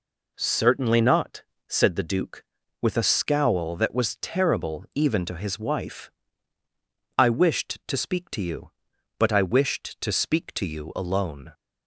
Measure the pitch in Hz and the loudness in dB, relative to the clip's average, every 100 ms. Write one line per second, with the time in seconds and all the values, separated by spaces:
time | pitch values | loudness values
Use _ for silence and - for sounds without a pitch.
0 | _ _ _ - - - 117 131 123 117 | _ _ _ -8 -6 2 2 4 4 4
1 | 113 165 - - _ _ _ - 107 87 | 6 2 0 -12 _ _ _ 2 2 2
2 | 82 95 - - _ _ _ _ 117 120 | 0 -2 -2 -10 _ _ _ _ -2 0
3 | - - - 143 139 92 82 85 110 127 | -2 -2 0 2 2 2 -2 -2 -2 0
4 | 120 - - 185 180 104 82 78 - 139 | -4 -6 -8 0 0 0 -2 -6 -6 0
5 | 151 107 87 87 101 101 110 143 90 - | 2 2 -2 -4 -6 -6 -4 -4 -4 -10
6 | - _ _ _ _ _ _ _ _ _ | -18 _ _ _ _ _ _ _ _ _
7 | _ - 123 120 175 - - - - 135 | _ 2 2 4 2 2 -8 -12 -8 -8
8 | - 180 175 - 87 73 - _ _ _ | -4 -6 _ -6 -4 -4 -10 _ _ _
9 | _ _ 110 104 95 120 139 - - - | _ _ 2 4 4 2 2 -4 -10 -8
10 | - - - 160 - - 87 78 76 - | -4 -4 0 -2 -2 -6 -4 -4 -6 -6
11 | 90 95 90 71 67 - _ _ | 0 0 0 -6 -14 -20 _ _